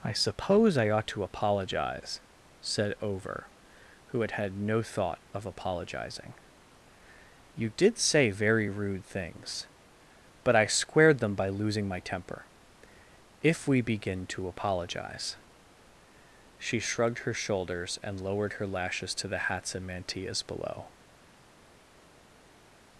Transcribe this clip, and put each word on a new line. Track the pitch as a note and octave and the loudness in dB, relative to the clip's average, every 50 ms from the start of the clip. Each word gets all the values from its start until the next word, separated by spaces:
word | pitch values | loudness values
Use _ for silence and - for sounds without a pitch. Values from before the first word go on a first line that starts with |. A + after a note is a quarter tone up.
| - | -4
"I | - G#2+ | -2 0
suppose | - - A2 - - - - G3 G#3 A3+ A3 E3 | 0 0 0 0 -2 2 4 6 8 8 6 6
I | C3+ A2 G#2 | 4 4 4
ought | G#2+ A2 G#2+ | 4 2 0
to | - - G#2+ F#2 | -2 -4 -4 -4
apologize," | - - - - G#2 G2+ G2+ F#2+ F2 - D#2+ C#2+ B1 B1+ B1+ - - - - - - - - - - - - | -4 -2 0 2 2 2 2 0 -2 -2 -2 -2 -2 -4 -6 -8 -10 -12 -12 -12 -20 -20 -20 -20 -20 -20 -12
said | - - - - G#2 G#2 - - | -8 -4 0 0 0 0 -2 -4
Over, | G#2+ G#2 G2 F#2 F#2 - - - - - - - - - - - - - - - - | -4 -4 -4 -4 -6 -8 -8 -8 -10 -14 -20 -20 -20 -20 -20 -20 -20 -20 -20 -20 -14
who | - - B2 | -4 -2 -2
had | A2 G#2 | -2 0
had | - A2 G#2 G2 F#2+ | 0 -2 -2 -2 -2
no | G2+ G2+ G#2+ A2 A2+ | -2 0 2 2 0
thought | A2+ - - A2 F#2+ E2+ - - - - - | 0 0 -2 -2 -2 -2 -2 -6 -12 -10 -10
of | G#2 G#2 | -8 -8
apologizing. | G2 F2 - - F#2+ F#2 E2+ F2 - - B1 A1+ B1+ - - - - - - - - - - - - - - - - - - - - - - - - - - - - - | -8 -10 -6 -4 -4 -4 -4 -6 -6 -8 -8 -8 -8 -10 -12 -14 -16 -18 -20 -20 -20 -20 -20 -20 -20 -20 -20 -20 -20 -20 -20 -20 -20 -20 -20 -20 -20 -20 -20 -20 -16 -6
"You | - A2+ A2 | -4 -4 -4
did | - - E3+ A3 A3+ - | 2 4 4 4 4 4
say | - - - D#3 C3+ A2 | 0 4 6 6 6 4
very | F#2+ G#2 G#2+ G#2 A2+ A2+ G#2+ | 4 2 4 4 4 4 4
rude | G2 G2 G#2 G#2 G2+ G2 F#2 G2 | 0 -2 -2 -2 -2 -2 -4 -6
things, | - - G2+ F2+ D#2+ - - - - - - - - - - - - - - - - - - - - - - | -8 -8 -8 -8 -8 -12 -14 -12 -10 -10 -10 -12 -14 -20 -20 -20 -20 -20 -20 -20 -20 -20 -20 -20 -20 -20 0
but | - B2+ A#2 | 4 6 8
I | A2 G#2+ G2 | 8 6 6
squared | - - - - - D#3 D#3 D#3+ D3+ B2 | 2 0 0 4 6 8 8 8 8 6
them | A#2+ G#2 G2+ | 2 0 0
by | F#2+ F#2+ G2 | 0 0 -2
losing | G2 G2 G#2+ G#2+ G#2 G#2+ G2+ | 0 0 -2 0 0 0 -2
my | G2 F#2 F2+ | -2 -4 -6
temper. | - - G2 F2+ F2 - - - - - - - - - - - - - - - - - - - - - - - | -6 -6 -6 -6 -6 -8 -12 -12 -12 -20 -20 -20 -20 -20 -20 -20 -20 -20 -20 -20 -20 -20 -20 -20 -20 -20 -12 0
If | - D3+ E3 - - D3 | 2 2 2 2 2 4
we | C3+ B2+ | 4 4
begin | A2+ A#2+ A2+ G#2 - G#2 F#2+ F#2 F#2 - | 4 2 -2 -2 -2 -4 -4 -4 -6 -8
to | - - F#2 F2+ | -8 -6 -6 -8
apologize," | - - - G#2 F#2+ F2+ F2 - - - - - - - - - - - - - - - - - - - - - - - - - - - - - - - - - - | -6 -4 -2 -2 -2 -2 -4 -6 -8 -8 -8 -8 -10 -8 -10 -10 -10 -12 -20 -20 -20 -20 -20 -20 -20 -20 -20 -20 -20 -20 -20 -20 -20 -20 -20 -20 -20 -20 -20 -20 -16
She | - - - - A2+ | -10 -4 -2 -2 -2
shrugged | - - - - A#2 A#2 A#2+ - | -2 -2 0 2 0 0 0 -2
her | - B2 | -4 -4
shoulders | A2+ - - - G#2+ F#2+ F#2 E2+ F2+ F2 F2 F2+ - - | -4 -4 -2 -2 0 -2 0 -2 -4 -6 -4 -6 -8 -8
and | - G#2+ G2 F#2+ | -8 -8 -8 -6
lowered | F#2 F#2+ G2 G2+ G#2 G2+ - | -4 -2 -2 0 -2 -2 -2
her | - G#2+ | -6 -6
lashes | G2 F#2+ F#2 F2+ F2+ - - - - - | -4 -2 -4 -4 -4 -4 -6 -6 -6 -6
to | - - F#2+ | -6 -4 -4
the | G2 F2+ - | -4 -4 -2
hats | - F#2+ F2+ - - - | -2 -4 -4 -4 -6 -8
and | F#2+ F#2 | -6 -8
mantillas | F#2 F#2 F2+ F2 - - F#2+ F#2 - - - | -6 -8 -8 -8 -8 -8 -6 -6 -4 -6 -6
below. | - - - E2+ - - - - - - - - - - - - - - - - - - - - - - - - - - - - - - - - - - - - - - - - - - - - - - - | -6 -6 -8 -6 -6 -6 -8 -8 -12 -16 -18 -20 -20 -20 -20 -20 -20 -20 -20 -20 -20 -20 -20 -20 -20 -20 -20 -20 -20 -20 -20 -20 -20 -20 -20 -20 -20 -20 -20 -20 -20 -20 -20 -20 -20 -20 -20 -20 -20 -20 -20